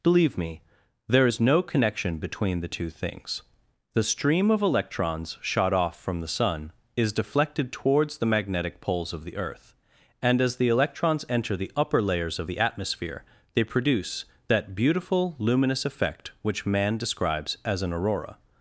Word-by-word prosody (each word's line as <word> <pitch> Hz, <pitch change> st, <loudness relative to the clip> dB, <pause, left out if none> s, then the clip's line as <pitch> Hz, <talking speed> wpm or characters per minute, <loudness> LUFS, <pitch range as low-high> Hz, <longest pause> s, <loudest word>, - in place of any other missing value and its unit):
Believe 170 Hz, -3 st, +5 dB
me, 80 Hz, -2 st, -5 dB, 0.5 s
there 130 Hz, +2 st, +7 dB
is 115 Hz, -1 st, +1 dB
no 145 Hz, +9 st, +6 dB
connection 110 Hz, -, 0 dB
between 90 Hz, -2 st, -2 dB
the 85 Hz, -, -6 dB
two 85 Hz, -1 st, -4 dB
things. 80 Hz, -, -6 dB, 0.5 s
The 110 Hz, -, +3 dB
stream 165 Hz, -, +3 dB
of 215 Hz, -1 st, +4 dB
electrons 80 Hz, -, -1 dB
shot 95 Hz, +1 st, +1 dB
off 85 Hz, -2 st, +1 dB
from 85 Hz, -3 st, -4 dB
the 80 Hz, -, -7 dB
sun 80 Hz, 0 st, -1 dB, 0.2 s
is 115 Hz, -3 st, +2 dB
deflected 135 Hz, +6 st, 0 dB
towards 150 Hz, +3 st, +2 dB
the 115 Hz, -, -1 dB
magnetic 95 Hz, -6 st, 0 dB
poles 90 Hz, -3 st, -2 dB
of 80 Hz, -1 st, -9 dB
the 85 Hz, -, -10 dB
earth, -, -, -7 dB, 0.5 s
and 125 Hz, +1 st, +4 dB
as 125 Hz, -1 st, +2 dB
the 125 Hz, -1 st, +2 dB
electrons 150 Hz, +5 st, +2 dB
enter 115 Hz, -5 st, -1 dB
the 95 Hz, -, -5 dB
upper 150 Hz, -5 st, +3 dB
layers 85 Hz, -4 st, -1 dB
of -, -, -4 dB
the -, -, -6 dB
atmosphere -, -, -2 dB, 0.3 s
they 115 Hz, -, +5 dB
produce 125 Hz, -2 st, 0 dB, 0.2 s
that 95 Hz, -, +2 dB
beautiful 175 Hz, -, +1 dB
luminous 130 Hz, +4 st, +2 dB
effect 140 Hz, 0 st, -3 dB
which 105 Hz, -1 st, -2 dB
man 100 Hz, +2 st, +2 dB
describes 85 Hz, -10 st, -1 dB
as 95 Hz, -1 st, -1 dB
an 90 Hz, -3 st, -2 dB
Aurora. 100 Hz, +5 st, -2 dB
110 Hz, 165 wpm, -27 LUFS, 90-135 Hz, 0.5 s, there